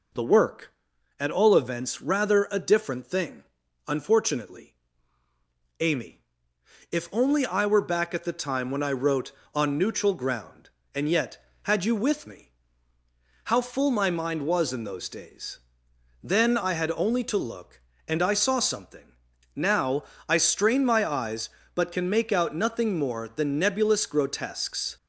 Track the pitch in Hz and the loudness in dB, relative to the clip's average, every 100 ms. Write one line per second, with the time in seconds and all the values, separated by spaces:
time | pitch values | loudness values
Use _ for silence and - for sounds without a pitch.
0 | _ - 120 214 127 - - _ _ _ | _ -8 4 6 6 -2 -20 _ _ _
1 | _ _ 143 180 214 180 120 120 127 - | _ _ -4 4 6 6 4 -4 -6 -6
2 | 143 196 208 202 202 196 - 208 214 127 | -2 0 4 2 2 -4 4 2 4 -8
3 | - 185 160 117 _ _ _ _ - 147 | -4 -4 -4 -8 _ _ _ _ -6 -6
4 | 147 220 220 131 101 - - _ _ _ | 2 2 2 -4 -6 -16 -20 _ _ _
5 | _ _ _ _ _ _ _ _ 165 139 | _ _ _ _ _ _ _ _ 0 0
6 | 90 _ _ _ _ _ _ - - 170 | -6 _ _ _ _ _ _ -20 -4 -4
7 | 165 214 269 294 233 185 208 208 147 170 | -2 0 2 2 2 0 4 2 2 -2
8 | 170 170 175 - 147 131 127 139 143 135 | 0 -2 -4 -6 -4 -2 -2 -2 -2 0
9 | 139 135 - - _ 147 147 143 208 214 | 2 2 -2 -16 _ -2 0 0 0 0
10 | - 185 131 117 87 - - _ _ 139 | -2 0 -4 -4 -8 -20 -20 _ _ -4
11 | 147 165 127 - _ _ - 208 190 220 | 0 0 -2 -10 _ _ -2 0 2 0
12 | 254 294 - 98 - _ _ _ _ _ | 0 0 -6 -18 -20 _ _ _ _ _
13 | _ _ _ _ - 240 240 - 285 233 | _ _ _ _ 0 0 0 -2 0 2
14 | 190 170 165 165 143 175 156 123 107 95 | 0 0 -2 -2 0 0 0 -2 -6 -8
15 | - 110 85 - - - _ _ _ _ | -10 -12 -16 -14 -14 -14 _ _ _ _
16 | _ _ 123 196 233 240 185 165 160 160 | _ _ -2 2 2 2 0 -2 -2 0
17 | 208 247 240 202 123 95 - - _ _ | 0 0 -2 -2 -4 -8 -14 -20 _ _
18 | - 160 180 208 - 262 - 107 92 98 | -4 0 0 0 0 0 -2 -4 -12 -20
19 | - _ _ _ _ - 175 208 131 139 | -20 _ _ _ _ -4 0 2 2 -2
20 | - - - 165 - - 208 262 262 226 | -4 -18 0 2 2 2 2 4 2 2
21 | 180 143 113 113 - _ _ - 170 180 | 2 -2 -2 -6 -8 _ _ -2 -2 -2
22 | 180 214 226 185 170 151 220 226 226 180 | 0 0 2 0 0 0 -2 0 0 0
23 | 135 113 113 - 147 143 190 190 214 208 | -2 -4 -6 -2 -2 2 0 2 2 2
24 | - 147 139 - 123 - - - - - | 2 0 0 -4 -8 -8 -8 -6 -10 -10